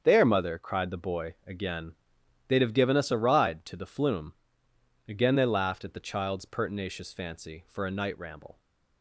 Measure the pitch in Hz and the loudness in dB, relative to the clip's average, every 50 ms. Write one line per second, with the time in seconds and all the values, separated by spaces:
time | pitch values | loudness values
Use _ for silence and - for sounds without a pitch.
0 | _ 156 190 226 190 120 104 95 87 85 82 85 - - - 95 90 90 95 87 | _ 8 8 8 8 6 6 4 2 0 -6 -8 -6 -4 -2 -2 -2 -2 -4 -6
1 | - 95 87 85 80 82 82 _ _ - 95 90 98 92 85 82 82 80 - _ | -4 -4 -4 -4 -4 -8 -12 _ _ -14 -10 -6 -6 -6 -6 -6 -8 -12 -16 _
2 | _ _ _ _ _ _ _ _ _ - 131 131 127 117 110 135 127 123 135 143 | _ _ _ _ _ _ _ _ _ 0 2 2 2 2 4 2 4 4 4 2
3 | 135 - 131 110 110 120 139 156 123 95 82 82 _ - - 87 92 - - - | 2 0 -2 2 4 4 4 4 4 2 -2 -6 _ -14 -12 -12 -12 -12 -4 -2
4 | 143 143 110 82 78 78 _ _ _ _ _ _ _ _ _ _ _ _ _ _ | 0 0 0 -2 -6 -10 _ _ _ _ _ _ _ _ _ _ _ _ _ _
5 | _ - 107 98 120 127 135 143 131 123 110 98 95 92 92 - - 92 - - | _ -14 -2 0 2 2 4 4 2 2 2 2 0 0 -4 -6 -10 -12 -12 -12
6 | - - - 101 98 95 98 95 - _ - - 110 90 101 101 98 92 - - | -12 -6 -4 -4 -2 -2 -4 -6 -8 _ -6 -4 -4 -4 -4 -6 -6 -6 -8 -10
7 | 92 - - - 92 85 82 - - 80 80 85 _ _ _ - 98 92 95 101 | -14 -14 -10 -10 -10 -10 -10 -12 -14 -14 -14 -16 _ _ _ -6 -4 -4 -4 -4
8 | 101 101 - - 85 80 76 78 - - - _ _ _ _ _ _ _ _ _ | -4 -6 -6 -8 -12 -12 -12 -14 -16 -20 -20 _ _ _ _ _ _ _ _ _